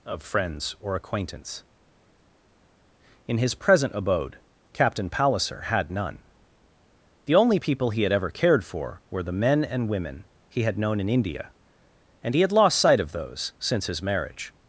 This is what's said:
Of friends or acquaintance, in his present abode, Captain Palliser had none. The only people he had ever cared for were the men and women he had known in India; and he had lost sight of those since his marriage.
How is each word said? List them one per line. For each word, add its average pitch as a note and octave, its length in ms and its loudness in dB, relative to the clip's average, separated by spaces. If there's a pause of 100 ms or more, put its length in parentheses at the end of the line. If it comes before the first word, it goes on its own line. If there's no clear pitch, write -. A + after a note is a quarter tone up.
Of F#2+ 200 -10
friends E2+ 580 -4
or G2 140 -4
acquaintance, - 680 -8 (1700)
in A#2+ 100 0
his B2 160 0
present C#3 400 4
abode, F#2 440 -2 (340)
Captain A2+ 360 0
Palliser C3+ 580 -2
had F#2+ 220 -2
none. F2+ 300 -6 (1080)
The D3 80 2
only G3 260 6
people B2+ 320 0
he G#2+ 120 0
had G2 100 4
ever F#2 180 0
cared D3+ 340 2
for C#2+ 360 -8 (100)
were F#2 100 -4
the F2 100 -6
men B2+ 320 2
and B2 240 -4
women F2+ 380 -4 (240)
he A#2+ 140 -2
had G#2 160 0
known G#2+ 200 0
in F#2+ 80 -2
India; G2 440 -2 (720)
and A#2+ 100 -4
he D3+ 80 2
had F#3+ 100 2
lost G#3 300 4
sight D3 180 6
of D#2+ 120 -2
those C#2 480 -8
since A2 260 -4
his E2+ 160 -6
marriage. F#2+ 540 -6 (140)